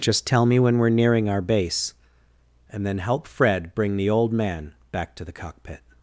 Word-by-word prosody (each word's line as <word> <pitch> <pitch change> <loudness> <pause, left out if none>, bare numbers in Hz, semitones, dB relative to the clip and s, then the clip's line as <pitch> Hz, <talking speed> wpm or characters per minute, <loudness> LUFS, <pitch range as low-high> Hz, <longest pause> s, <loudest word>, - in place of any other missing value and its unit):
Just 110 -1 +1
tell 120 -2 +3
me 125 +1 +4
when 120 -1 +4
we're 115 0 +3
nearing 115 -2 +3
our 100 0 -1
base, 90 -4 -1 0.8
and 105 -2 -7
then 100 0 -3
help 120 +9 -3
Fred 95 - 0
bring 100 -2 -1
the 100 +1 -1
Old 115 +1 +2
Man 95 -10 -4 0.2
back - - -7
to - - -12
the - - -15
cockpit." - - -15
110 Hz, 200 wpm, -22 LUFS, 100-115 Hz, 0.8 s, me